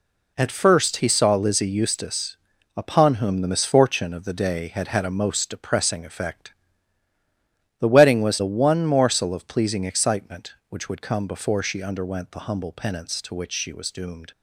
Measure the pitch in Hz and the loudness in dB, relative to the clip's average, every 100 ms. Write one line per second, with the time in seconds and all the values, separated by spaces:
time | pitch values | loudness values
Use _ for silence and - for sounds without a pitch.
0 | _ _ _ - 127 - 190 170 - - | _ _ _ -2 -2 4 6 6 4 -2
1 | 117 - 107 101 107 101 98 98 110 - | 0 4 4 4 2 0 0 0 -2 -2
2 | 82 - - - _ _ _ - - - | -6 -8 -8 -14 _ _ _ -12 0 4
3 | 151 110 107 95 90 92 - 131 135 - | 4 4 -2 -2 -2 -2 4 6 6 2
4 | 87 87 98 90 95 85 82 104 87 104 | -6 -8 -8 -4 -2 -4 -6 -6 -2 -2
5 | 92 95 101 - - 101 - 113 - 85 | -2 -2 -2 -2 -6 -10 -2 -2 0 -4
6 | 85 - 87 - - _ _ _ _ _ | -12 -8 -8 -8 -20 _ _ _ _ _
7 | _ _ _ _ _ _ _ _ 117 127 | _ _ _ _ _ _ _ _ 6 8
8 | 147 117 107 101 98 104 143 165 160 139 | 8 6 0 0 -2 2 2 2 2 2
9 | 123 - 90 90 - - 110 107 92 - | 2 0 -4 -6 -4 -2 -2 -2 -4 -2
10 | - 104 - 87 - - _ 98 - 92 | 0 -2 -6 -18 -18 -20 _ -14 -10 -10
11 | - 107 98 92 - 101 92 98 95 95 | -6 -6 -6 -6 -4 -4 -4 -8 -8 -6
12 | 92 92 90 92 - 101 85 - 110 90 | -6 -6 -8 -12 -8 -6 -8 -8 -8 -8
13 | 85 - - 90 87 - - 82 92 - | -10 -12 -10 -10 -8 -8 -10 -10 -12 -10
14 | 90 82 80 _ | -12 -12 -18 _